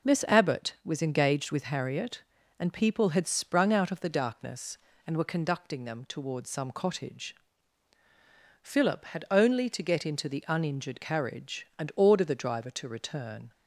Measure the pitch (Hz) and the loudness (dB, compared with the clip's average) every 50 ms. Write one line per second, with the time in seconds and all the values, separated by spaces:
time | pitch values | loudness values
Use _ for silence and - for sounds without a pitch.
0 | _ 254 285 - - - 208 220 202 165 127 - - - - _ _ - 160 143 | _ 4 2 2 4 6 6 6 6 6 0 -2 -4 -10 -10 _ _ -4 -2 0
1 | 170 156 143 151 143 139 147 143 - - 151 143 - - 147 139 127 131 135 160 | 0 2 4 4 6 6 4 2 0 -2 -4 -4 -2 -2 -2 -2 -2 -2 -2 -4
2 | 226 247 - - _ _ _ _ _ _ _ _ 175 175 - - 220 220 214 - | -4 -6 -8 -14 _ _ _ _ _ _ _ _ -4 -4 0 2 2 2 4 2
3 | 220 180 147 190 165 - - - - _ - 175 185 208 220 208 185 - 190 - | 2 2 2 2 0 0 -4 -4 -4 _ 2 4 4 4 4 2 2 0 -2 -4
4 | - 139 151 151 131 117 110 _ - 123 127 127 - - - _ _ _ _ _ | -4 -2 0 0 -2 -2 -4 _ -12 -12 -10 -10 -12 -12 -14 _ _ _ _ _
5 | _ - 165 160 160 - - 175 160 165 175 - _ _ 156 131 123 120 113 117 | _ -4 -2 -2 -2 -2 -2 -2 0 0 -2 -2 _ _ -8 -8 -6 -8 -10 -10
6 | 127 _ - 151 139 135 131 123 123 - - 139 135 135 - - - 185 - - | -12 _ -12 -8 -6 -6 -6 -6 -8 -8 -8 -6 -6 -6 -6 -4 -4 -4 -4 -4
7 | 135 - - - - - - _ _ _ _ _ _ _ _ _ _ _ _ _ | -10 -12 -12 -12 -14 -14 -14 _ _ _ _ _ _ _ _ _ _ _ _ _
8 | _ _ _ _ _ _ _ - - - _ _ _ - - 277 277 180 - - | _ _ _ _ _ _ _ -20 -20 -20 _ _ _ 0 2 4 4 4 2 -2
9 | - - - 165 - _ 196 196 220 240 254 247 254 240 - - 170 175 175 151 | -10 -10 -10 -10 -4 _ 4 6 6 6 4 0 -2 -4 -4 -6 0 0 0 0
10 | - 160 147 143 - 147 139 139 - - 160 165 165 151 139 135 - 139 123 - | 0 -4 -6 -4 -6 -6 -6 -6 -2 -2 0 0 0 -2 -4 -4 -6 -8 -10 -10
11 | - - 156 160 135 110 - 123 139 - - - - _ _ - 156 147 - - | -6 -4 -2 -2 -2 -4 -6 -10 -12 -12 -12 -12 -12 _ _ -10 -10 -6 2 6
12 | 196 202 214 190 185 147 139 123 - 127 117 117 113 127 - - - 123 113 113 | 8 8 8 6 4 -2 -2 -2 -2 -4 -4 -4 -6 -8 -10 -10 -10 -10 -10 -10
13 | - - - 147 123 113 107 110 120 117 _ _ _ | -10 -8 -8 -8 -8 -8 -10 -12 -14 -18 _ _ _